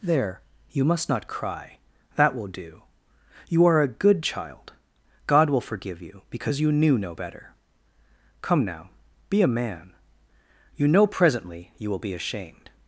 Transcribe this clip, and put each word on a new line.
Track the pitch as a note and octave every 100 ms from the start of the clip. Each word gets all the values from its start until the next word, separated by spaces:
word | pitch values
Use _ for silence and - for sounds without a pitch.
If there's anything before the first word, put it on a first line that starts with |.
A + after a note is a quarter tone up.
There, | F3 D#3 G2+ F#2 _ _ _
you | C#3
must | C#3 E3+ -
not | A#2+ -
cry, | - G2+ E2 - - _ _ _
that | - D3+
will | B2+ G2+
do. | F#2 E2 E2+ _ _ _ _ _ - -
You | E3
are | F3 D#3+
a | C#3+
good | A#2 G3+ F3
child! | - - D#2 B1+ - _ _ _ _ _ -
God | D3 D#3
will | C#3
forgive | - G#2+ G2 E2+
you, | F2 - _
because | A#2+ - C#3
you | D3+
knew | D3 D#3 A#2+
no | F#2
better. | E2 F2 - - _ _ _ _ _ _ _ _ _
Come | - E3+
now, | G2+ D#2+ E2 _ _ _ _
be | G3+
a | E3+
man! | A#2 A#2+ E2+ F#2 _ _ _ _ _ _ _ _ -
You | D3
know | F3
presently | G#3 - E3+ A#2+ F2+ E2+ F2 _
you | G#2
will | F#2+
be | G#2
ashamed." | F2+ - G#2+ E2+ - - _